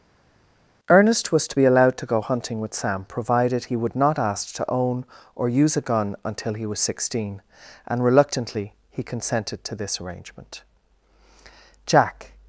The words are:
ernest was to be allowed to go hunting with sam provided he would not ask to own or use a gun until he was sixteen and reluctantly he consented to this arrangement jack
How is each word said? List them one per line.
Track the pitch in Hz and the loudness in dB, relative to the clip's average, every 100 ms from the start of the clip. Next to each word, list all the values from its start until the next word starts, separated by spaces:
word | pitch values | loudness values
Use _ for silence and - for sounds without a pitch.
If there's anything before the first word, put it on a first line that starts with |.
| _ _ _ _ _ _ _ _ - | _ _ _ _ _ _ _ _ 6
ernest | 180 208 233 - | 6 8 2 0
was | 156 - | 0 0
to | |
be | - 135 | 4 6
allowed | 127 127 127 | 8 6 4
to | 123 | -2
go | 113 | -2
hunting | 104 123 - 110 | 0 -4 -4 -6
with | 110 | -6
sam | - 117 95 | -4 -4 -4
provided | 95 - 113 120 123 123 | -6 -8 0 0 2 -2
he | - | -4
would | 120 117 | -4 -2
not | 127 143 156 | 0 0 2
ask | 110 101 - | -2 -4 -8
to | - - | -8 -4
own | 127 127 123 131 - - | -2 -2 -4 -8 -20 -20
or | - 123 | -4 -2
use | 123 147 147 | 2 2 0
a | |
gun | - 113 101 101 | 0 -2 -2 -6
until | - 107 117 | -8 -6 -6
he | 107 | -6
was | 107 104 | -6 -4
sixteen | - - - 120 104 101 _ _ - - - | -4 -4 -6 -4 -6 -10 _ _ -20 -20 -6
and | 120 | 0
reluctantly | 123 131 143 - 110 110 101 _ _ | 4 4 4 -2 -6 -6 -8 _ _
he | - | -12
consented | 120 120 - 117 104 107 | -8 -8 -4 -4 -4 -12
to | - | -12
this | 107 101 - | -10 -8 -8
arrangement | 90 90 - - - - _ _ _ _ _ _ _ _ - - - _ | -8 -12 -16 -20 -20 -20 _ _ _ _ _ _ _ _ -20 -20 -20 _
jack | - 156 113 - - - | 2 4 4 -4 -20 -20